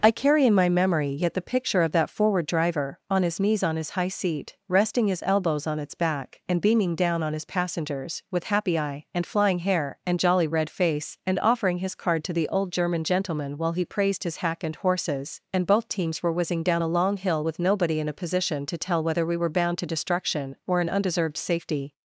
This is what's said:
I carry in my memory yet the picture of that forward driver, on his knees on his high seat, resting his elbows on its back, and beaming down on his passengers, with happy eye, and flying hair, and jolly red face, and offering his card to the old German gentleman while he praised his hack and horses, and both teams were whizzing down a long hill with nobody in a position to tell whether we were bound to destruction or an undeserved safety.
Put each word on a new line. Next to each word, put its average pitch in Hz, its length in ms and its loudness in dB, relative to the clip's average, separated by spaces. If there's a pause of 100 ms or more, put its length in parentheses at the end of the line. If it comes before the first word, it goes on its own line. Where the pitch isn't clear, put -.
I 214 60 8
carry 285 380 4
in 214 80 6
my 180 120 4
memory 175 420 2
yet 156 260 -2
the 180 120 -2
picture 208 360 0
of 160 80 0
that 160 180 2
forward 202 380 0
driver, 165 520 0 (120)
on 190 100 2
his 170 180 0
knees 202 220 2
on 165 140 0
his 160 160 -4
high 180 160 -2
seat, 170 500 -4 (100)
resting 208 420 2
his 185 140 -2
elbows 175 440 0
on 151 100 -2
its 147 160 -6
back, 151 560 -4
and 180 100 2
beaming 196 360 2
down 170 260 0
on 156 120 0
his 156 120 -6
passengers, 156 880 -4
with 180 140 -2
happy 196 340 0
eye, 147 340 -4
and 175 140 -2
flying 202 320 2
hair, 170 440 -2
and 180 160 0
jolly 180 280 4
red 156 240 0
face, 156 520 -2
and 185 160 0
offering 208 380 2
his 185 160 -4
card 165 300 0
to 170 100 -6
the 160 160 0
old 190 220 0
German 175 320 0
gentleman 151 560 -2
while 165 140 0
he 175 120 0
praised 196 380 -2
his 170 140 -4
hack 165 260 -4
and 156 140 -4
horses, 165 640 -2 (140)
and 185 140 0
both 220 200 4
teams 160 360 -4
were 170 100 0
whizzing 165 300 0
down 170 200 2
a 165 60 0
long 180 300 2
hill 170 260 0
with 160 160 -2
nobody 175 420 2
in 151 80 -2
a 151 60 -4
position 160 540 -2
to 180 100 -6
tell 165 260 -2
whether 165 220 0
we 170 120 -2
were 170 120 0
bound 175 300 0
to 165 80 -6
destruction 151 680 -4 (120)
or 180 120 2
an 170 120 0
undeserved 175 460 0
safety. 151 580 -4 (160)